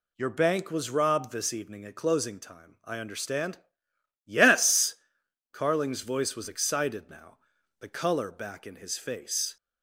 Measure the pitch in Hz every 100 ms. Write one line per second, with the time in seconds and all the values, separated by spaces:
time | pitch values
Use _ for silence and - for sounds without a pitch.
0 | _ - 127 110 165 190 185 160 120 139
1 | 151 151 127 117 - 113 101 104 104 -
2 | 160 160 117 98 - 87 82 _ - 113
3 | 110 95 - 139 170 180 _ _ _ _
4 | _ _ - 110 240 170 - - - -
5 | _ _ _ _ _ - 147 156 143 120
6 | 104 131 131 - 104 - - 147 147 107
7 | - - 82 _ _ _ _ _ 107 -
8 | 170 160 101 90 104 92 104 90 92 -
9 | - 113 - - - - _ _